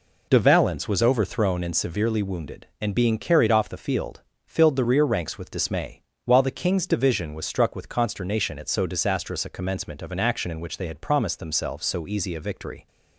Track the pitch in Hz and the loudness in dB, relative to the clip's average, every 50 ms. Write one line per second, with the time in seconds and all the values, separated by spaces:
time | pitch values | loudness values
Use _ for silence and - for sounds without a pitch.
0 | _ _ _ _ _ _ 135 117 98 135 156 180 139 95 82 73 - - 101 90 | _ _ _ _ _ _ 4 6 6 6 6 6 4 2 0 -4 -2 -2 0 2
1 | 113 120 135 123 98 - - - 107 95 92 87 90 85 85 - - 87 82 104 | 4 2 4 2 0 -2 0 0 0 2 2 0 -2 -2 -2 -4 -4 -4 -2 -2
2 | 107 117 110 107 101 98 95 85 80 73 - - - _ _ _ 107 104 98 123 | 0 0 0 -2 -2 -2 -4 -6 -6 -8 -12 -14 -16 _ _ _ -4 -2 0 2
3 | 120 117 110 107 - - 175 156 120 101 110 110 107 - 92 - - - 135 101 | 2 2 2 -2 0 2 4 4 6 6 4 4 2 0 -8 -8 -4 -2 -2 -2
4 | 69 - - - _ _ _ _ _ _ - - 160 156 139 131 120 113 127 143 | -2 -4 -10 -16 _ _ _ _ _ _ 2 4 4 4 4 2 2 2 4 4
5 | 151 135 113 90 82 87 - - 92 - - 85 - - 95 90 78 57 - _ | 4 2 2 -2 -2 -4 -8 -10 -10 -8 -6 -6 -4 -2 -2 -4 -4 -6 -12 _
6 | _ _ _ _ _ - 123 131 127 135 - - - 180 190 190 - - - 113 | _ _ _ _ _ 4 6 6 6 2 -4 -2 0 0 0 0 2 0 0 2
7 | 127 135 117 - 87 76 76 78 - - - - 120 110 - 95 - - - 123 | 4 2 2 2 -2 -6 -6 -8 -8 -6 0 0 0 0 0 -8 -10 -4 0 0
8 | 117 113 - - 92 90 107 110 - - 80 71 76 - - - 95 85 90 85 | 0 0 -2 -6 -4 -2 -2 -2 -2 -4 -6 -8 -6 -4 -2 -2 0 0 -2 -2
9 | - 104 95 92 - - 90 - - 80 - - 90 90 98 92 - - 73 65 | 0 0 0 -2 -2 -4 -6 -6 -6 -6 -6 -4 -2 -2 -2 -4 -6 -8 -8 -10
10 | 80 80 87 90 104 120 117 - - 90 82 80 85 82 - - 95 80 80 - | -8 -6 -4 -2 0 0 -2 -2 -4 -4 -4 -4 -6 -8 -6 -6 -6 -6 -6 -10
11 | - - 147 143 113 85 - _ - 80 76 - - 71 69 73 - - - 90 | -2 0 0 0 0 -2 -4 _ -8 -6 -4 -4 -4 -4 -6 -6 -6 -4 -4 -4
12 | 80 85 104 101 90 92 82 80 80 104 98 _ - 73 64 69 - _ _ _ | -4 -2 -4 -4 -2 -4 -6 -4 -6 -6 -8 _ -10 -10 -10 -12 -16 _ _ _
13 | _ _ _ | _ _ _